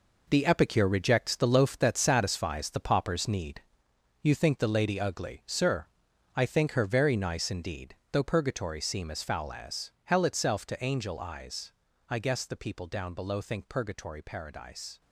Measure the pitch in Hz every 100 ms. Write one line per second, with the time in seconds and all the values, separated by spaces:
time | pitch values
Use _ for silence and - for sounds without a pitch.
0 | _ _ _ 143 135 170 135 117 98 98
1 | 87 113 - - 123 127 139 - 123 -
2 | - 127 98 - 87 76 - 101 - -
3 | - 87 - 101 76 - _ _ _ _
4 | _ _ 151 143 165 135 117 110 107 98
5 | 101 90 85 60 - - 180 90 - _
6 | _ _ _ - 165 165 151 - 98 127
7 | 147 113 92 85 - 92 87 71 65 -
8 | _ 143 135 170 135 - 87 78 - 101
9 | 82 76 - 90 76 60 117 - - _
10 | - 180 165 - 139 104 - - 127 135
11 | 104 82 90 73 64 - - _ _ _
12 | _ 120 131 127 - 117 110 - 90 107
13 | 90 87 95 101 - 104 - 135 104 98
14 | 90 78 - 101 76 71 62 - - -
15 | _